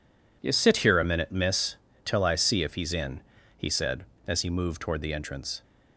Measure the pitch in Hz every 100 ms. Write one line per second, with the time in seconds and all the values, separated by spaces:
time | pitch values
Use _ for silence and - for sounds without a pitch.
0 | _ _ _ _ 135 135 233 214 113 87
1 | 82 85 78 92 92 98 - - _ _
2 | - 107 92 82 - 101 73 - 82 85
3 | 69 65 - - - _ - - 71 65
4 | - _ - 85 90 90 87 76 - 78
5 | 78 76 73 69 - - _ _ _